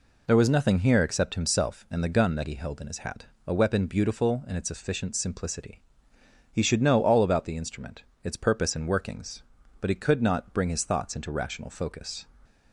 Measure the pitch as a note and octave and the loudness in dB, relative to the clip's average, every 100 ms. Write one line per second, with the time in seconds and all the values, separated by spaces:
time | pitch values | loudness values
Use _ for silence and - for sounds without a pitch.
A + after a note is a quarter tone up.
0 | _ _ - A#2 A#2 D3 - F#2 A#2 A#2 | _ _ 4 4 6 4 2 2 4 4
1 | D#2+ - F#2 - E2 - C2+ - _ F2+ | 2 0 -2 -2 -2 0 -2 -6 _ -4
2 | E2+ G2 G#2 D2+ D2 C#2 D2 D2 C#2+ - | 0 2 2 0 -4 -6 -8 -8 -10 -10
3 | - - - _ - F2+ A2 G#2+ F#2 G2+ | -12 -14 -20 _ -4 2 4 4 2 2
4 | G#2 - A#2 B2 C#3 F2+ - - - F#2 | 2 2 0 0 -4 -6 -6 -10 -6 -6
5 | F2+ - F2+ F2 - - - - _ _ | -6 -4 -6 -6 -8 -8 -12 -20 _ _
6 | _ _ _ _ _ - A2 A2+ C#3+ A#2+ | _ _ _ _ _ -2 2 4 4 4
7 | G#2+ A#2 G2 F2 - D#2+ E2 - B1 - | 6 4 4 2 0 -8 -8 -12 -16 -18
8 | _ _ F2 - - A2+ E2+ D#2+ D#2+ G2 | _ _ -10 -2 0 0 -2 -2 -2 -2
9 | - - - - - _ - - F#2+ F#2+ | -2 -12 -14 -16 -20 _ -20 -8 -4 -2
10 | - D3 A2+ F2+ - - F2+ D#2+ - F2 | 0 2 2 0 -2 -2 -2 -2 -2 -4
11 | - - D2+ D2 C2 - - - E2 - | -4 -10 -6 -6 -6 -8 -14 -8 -8 -8
12 | - - - _ - _ _ | -12 -14 -16 _ -20 _ _